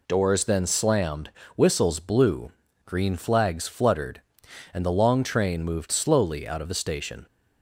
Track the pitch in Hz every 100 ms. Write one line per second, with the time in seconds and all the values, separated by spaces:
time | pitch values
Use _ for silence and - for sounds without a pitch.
0 | - 92 95 98 - 98 90 - 107 107
1 | 85 76 78 - - - 170 - 95 78
2 | - 113 123 69 - _ _ _ - 90
3 | 98 90 - 113 104 82 - - 117 87
4 | 67 - _ _ - - - 98 90 87
5 | 117 127 127 120 98 85 82 82 - -
6 | - 151 90 73 - 80 76 92 - 76
7 | - - - _ _ _